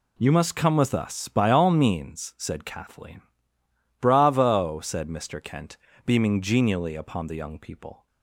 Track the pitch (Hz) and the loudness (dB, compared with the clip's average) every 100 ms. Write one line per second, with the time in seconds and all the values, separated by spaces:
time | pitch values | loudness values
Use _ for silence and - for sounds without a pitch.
0 | _ _ 123 165 170 - 160 156 135 92 | _ _ 2 4 0 0 2 2 2 -2
1 | - - - 110 104 131 185 165 131 85 | -6 -12 -4 0 4 4 4 4 2 0
2 | 67 78 - _ - 76 - - - - | -6 -14 -16 _ -8 -8 -10 -16 -18 -18
3 | 80 - _ _ _ _ _ _ _ _ | -18 -20 _ _ _ _ _ _ _ _
4 | 123 131 147 131 123 104 85 78 - 85 | 4 6 4 4 4 2 0 -6 -8 -6
5 | 76 80 - 78 - 73 80 - _ _ | -6 -8 -10 -12 -12 -14 -14 -20 _ _
6 | - 120 107 101 95 120 117 92 85 78 | 0 2 2 0 2 2 2 0 -4 -8
7 | - 87 82 80 76 78 - 80 - - | -10 -8 -8 -8 -10 -12 -16 -16 -18 -20
8 | _ _ | _ _